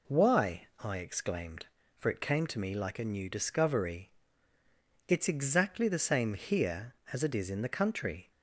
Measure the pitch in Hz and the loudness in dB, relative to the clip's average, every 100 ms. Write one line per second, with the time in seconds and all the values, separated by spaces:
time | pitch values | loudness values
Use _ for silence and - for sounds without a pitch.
0 | - 143 214 233 101 85 - - 110 95 | 2 4 6 6 4 -4 -12 -10 -6 -4
1 | 87 - - 87 85 82 - _ _ _ | -4 -4 -4 -4 -6 -12 -16 _ _ _
2 | 117 - - 147 160 117 95 101 98 - | -2 -2 0 0 0 -2 -2 -2 -4 -4
3 | 113 101 95 107 - - 160 131 87 85 | -4 -2 -4 -4 -2 2 2 2 0 -6
4 | 95 _ _ _ _ _ _ _ _ _ | -12 _ _ _ _ _ _ _ _ _
5 | - 175 - 147 139 160 196 - 226 170 | 0 2 2 -2 2 2 2 0 0 0
6 | - 135 113 98 - 202 95 85 117 - | 2 2 2 -2 0 2 2 -2 -8 -16
7 | - 127 151 117 92 98 120 - 202 - | -8 -2 0 -2 -2 -4 -4 0 0 0
8 | 110 85 - _ | -6 -6 -14 _